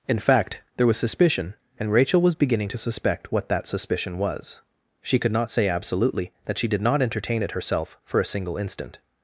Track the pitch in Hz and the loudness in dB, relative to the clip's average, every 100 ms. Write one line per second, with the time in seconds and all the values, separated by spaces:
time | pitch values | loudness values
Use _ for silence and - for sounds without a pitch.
0 | - 113 - 123 - - _ - 123 110 | 0 2 4 4 2 -8 _ 0 2 2
1 | 117 - 170 - 87 - _ _ 110 110 | -2 4 4 4 -4 -10 _ _ 2 4
2 | 135 180 175 160 135 110 104 117 - - | 4 4 4 2 2 2 -2 -4 -4 -2
3 | 101 85 - 110 - 92 - 98 - 87 | -2 -2 -2 -4 0 -2 -2 -6 -2 -4
4 | 95 90 95 76 - - _ _ _ _ | -2 -4 -4 -4 -10 -14 _ _ _ _
5 | - 127 117 110 117 - 101 87 - 92 | -2 0 2 0 0 0 0 0 -2 0
6 | 123 95 90 _ - 104 113 101 107 143 | 0 0 -6 _ -8 -4 -2 0 0 0
7 | 123 110 - 113 98 117 - 85 80 - | 0 -2 -4 -2 -2 -4 -2 -2 -4 -12
8 | - 113 95 101 90 82 98 - 65 - | -2 -2 0 -4 -4 -4 -6 -8 -12 -14
9 | _ _ | _ _